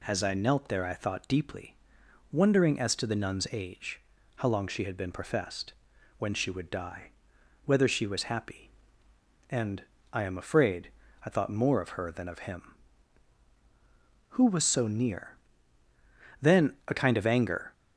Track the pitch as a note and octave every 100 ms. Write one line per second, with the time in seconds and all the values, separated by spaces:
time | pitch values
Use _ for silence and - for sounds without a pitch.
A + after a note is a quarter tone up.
0 | - G2 G2+ G2 A2 C#3 - G2 F2+ F2+
1 | G2+ F#2+ - C3+ - - - _ _ -
2 | - - _ C#3 G3+ G3 E3+ C#3+ A#2 -
3 | A2+ G#2 G2 F#2+ - A2+ F2+ G2 - -
4 | _ _ _ - B2+ G#2+ F#2+ - G2 F#2
5 | F#2 - E2+ - F2 - - - _ _
6 | - _ G#2 G2 - F#2 E2+ F#2+ F2+ -
7 | - _ _ _ _ _ - C#3 C3 -
8 | G#2 G2 - A#2 - - - - _ _
9 | _ _ _ _ _ B2+ G#2+ G2 - _
10 | _ A#2+ G2 F2+ - D#3+ A#2+ F2 - -
11 | - - - - G2 G#2 C3 A#2+ E2+ -
12 | F2 E2 F2+ E2+ - F2 - - - _
13 | _ _ _ _ _ _ _ _ _ _
14 | _ _ _ - B3+ F3+ - C#3 A2+ G#2+
15 | B2 F#2 - - _ _ _ _ _ _
16 | _ _ - - C#3+ F#3 C#3+ - - -
17 | C3+ A2 G#2+ B2 G#2 F2 - _ _